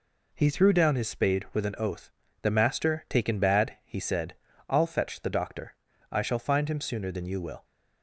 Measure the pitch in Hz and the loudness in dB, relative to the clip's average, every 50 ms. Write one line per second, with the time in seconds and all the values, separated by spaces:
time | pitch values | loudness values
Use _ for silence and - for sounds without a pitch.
0 | _ _ _ _ _ _ _ - 147 147 - - 185 202 185 175 165 156 143 127 | _ _ _ _ _ _ _ 0 0 0 4 6 4 6 6 6 4 2 2 0
1 | 113 - - - 107 98 95 95 - - - 110 101 104 101 - 110 104 85 - | -2 -4 -2 0 2 2 2 0 -2 -2 -4 -2 -2 -2 -2 -2 -2 -2 -2 -6
2 | - - _ _ _ _ _ _ - 107 107 110 110 123 - - - 160 156 156 | -12 -20 _ _ _ _ _ _ -2 0 2 2 2 0 0 -2 -2 -2 -2 -4
3 | - _ - 127 113 - 107 98 95 95 98 104 113 135 - _ _ _ - 98 | -8 _ -2 0 0 0 0 2 2 4 4 4 2 0 -4 _ _ _ -8 -6
4 | - - 98 87 80 82 - _ _ _ _ - - - 135 147 165 165 - - | -4 -2 -2 -4 -4 -6 -10 _ _ _ _ -20 -8 -2 0 0 0 0 0 -4
5 | - - - - - 98 92 95 90 - - - - - _ _ _ _ _ _ | -2 -2 -6 -6 -6 -2 -2 -2 -2 -4 -8 -12 -12 -12 _ _ _ _ _ _
6 | _ _ - 107 107 - 123 117 - - 139 143 147 147 156 147 - - 123 110 | _ _ -4 -4 -2 -2 -4 -4 0 0 0 0 0 -2 -4 -4 -4 -4 -4 -4
7 | 98 95 87 90 87 90 95 95 85 80 64 - _ _ _ _ _ _ _ _ | -4 -4 -4 -4 -4 -4 -4 -4 -4 -6 -8 -10 _ _ _ _ _ _ _ _